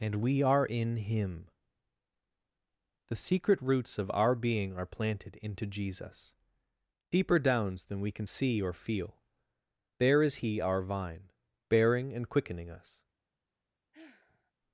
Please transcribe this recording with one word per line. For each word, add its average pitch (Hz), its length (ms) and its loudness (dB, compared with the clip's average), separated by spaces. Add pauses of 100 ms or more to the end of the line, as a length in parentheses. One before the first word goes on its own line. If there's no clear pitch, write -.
And 107 140 -2
we 127 260 2
are 139 240 4
in 117 320 -2
Him. 101 520 -4 (1600)
The 117 80 -4
secret - 460 2
roots 131 380 0
of 95 120 -2
our 113 220 4
being 113 420 0
are 92 120 -4
planted - 500 -4
into 104 300 -6
Jesus: 98 680 -8 (800)
deeper 180 260 4
downs 113 480 0
than 98 160 -6
we 104 100 -2
can 104 140 -8
see 117 380 0
or 92 100 -2
feel, 95 480 -6 (760)
there 139 240 6
is 147 140 0
He 107 220 -2
our 95 220 0
Vine, 92 520 -6 (360)
bearing 120 460 4
and 117 160 -6
quickening 87 400 -4
us. - 340 -20 (1700)